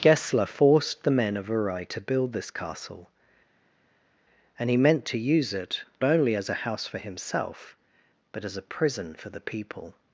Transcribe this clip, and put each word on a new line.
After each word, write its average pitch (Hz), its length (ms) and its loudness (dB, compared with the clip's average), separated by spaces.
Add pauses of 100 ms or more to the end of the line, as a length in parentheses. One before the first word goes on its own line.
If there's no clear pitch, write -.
Gessler 147 460 4
forced - 560 4
the - 80 2
men 107 260 2
of 98 100 -6
Uri 101 380 -2
to - 160 -8
build 127 320 -2
this 101 160 -6
castle, - 600 -10 (1500)
and 120 100 0
he 123 80 4
meant 139 280 6
to - 120 -6
use 127 340 2
it - 320 -6 (200)
only 139 320 4
as 101 140 -4
a - 160 -4
house 110 220 -4
for - 100 -10
himself, - 800 -8 (560)
but 104 140 -8
as 95 100 -8
a 95 60 -8
prison 104 500 -4
for - 160 -14
the 95 160 -14
people. 95 500 -10 (180)